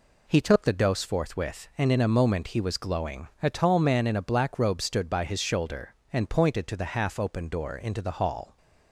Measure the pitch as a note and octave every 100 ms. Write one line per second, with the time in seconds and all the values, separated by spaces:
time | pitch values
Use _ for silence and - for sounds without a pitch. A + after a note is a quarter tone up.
0 | _ _ _ D3+ - G#3 - F#2+ G2+ F#2+
1 | - F#2 E2 - D#2+ - - - C#3 B2+
2 | A2+ A#2 B2+ F#2+ - A#2+ F#2 - F#2+ E2+
3 | D#2 C2+ D2+ _ D3+ - F3 F3+ D3+ B2
4 | A#2 G#2+ F#2 A#2+ C3+ - A2+ F2+ - A2
5 | E2+ F2+ E2+ G2 - G2+ E2 C#2+ - _
6 | _ C3 G2+ - E3 A2+ F2 F#2 F2+ A#2
7 | G#2 - G2+ F#2 E2 E2+ D2 C#2 A2+ G#2
8 | F#2 - F#2 - - _ _ _ _